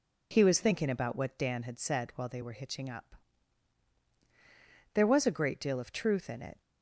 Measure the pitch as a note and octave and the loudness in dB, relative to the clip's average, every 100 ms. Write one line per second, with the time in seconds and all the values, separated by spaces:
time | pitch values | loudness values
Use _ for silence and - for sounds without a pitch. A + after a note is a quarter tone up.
0 | _ _ _ A3 G3 F3 A3+ F3 C#3+ B2+ | _ _ _ 6 6 6 2 0 -2 0
1 | A#2+ B2 C3+ - C3 A#2+ A#2+ A#2+ - C3+ | -2 -2 -6 -2 -4 -4 -8 -8 -4 -4
2 | A#2+ - B2 B2 A#2+ A2+ C#3 - C3 A#2 | -4 -8 -8 -8 -10 -12 -12 -8 -8 -10
3 | _ - _ _ _ _ _ _ _ _ | _ -20 _ _ _ _ _ _ _ _
4 | _ _ _ _ - - - - _ - | _ _ _ _ -20 -20 -20 -20 _ 2
5 | G#3 C#4+ C4 D#3 C#3+ - C#3 C3 A#2+ - | 6 6 4 0 -2 -2 -4 -4 -6 -4
6 | A3 G3 - A#2 A2+ - _ _ | 0 0 -4 -12 -12 -16 _ _